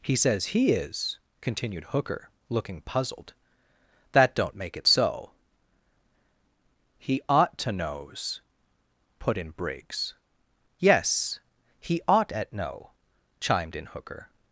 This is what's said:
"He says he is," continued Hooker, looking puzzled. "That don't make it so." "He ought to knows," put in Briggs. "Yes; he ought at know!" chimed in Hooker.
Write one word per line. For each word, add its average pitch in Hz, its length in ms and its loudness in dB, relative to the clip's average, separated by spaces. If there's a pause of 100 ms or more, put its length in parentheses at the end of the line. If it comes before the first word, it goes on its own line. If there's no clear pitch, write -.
"He 135 120 0
says 117 340 2
he 240 240 2
is," - 480 -4 (220)
continued 104 480 -4
Hooker, - 400 -4 (200)
looking 104 340 -4
puzzled. - 500 -6 (800)
"That 131 240 8
don't 98 180 0
make 95 240 -8
it - 80 -6
so." 65 460 2 (1700)
"He 135 280 -2
ought 151 300 4
to - 140 -4
knows," 73 680 -6 (760)
put 107 200 -2
in 82 120 -8
Briggs. - 640 -6 (640)
"Yes; - 640 2 (400)
he 170 280 -2
ought 208 240 4
at 107 220 -6
know!" 78 380 -8 (480)
chimed 82 340 -2
in 76 120 -8
Hooker. - 440 -14 (220)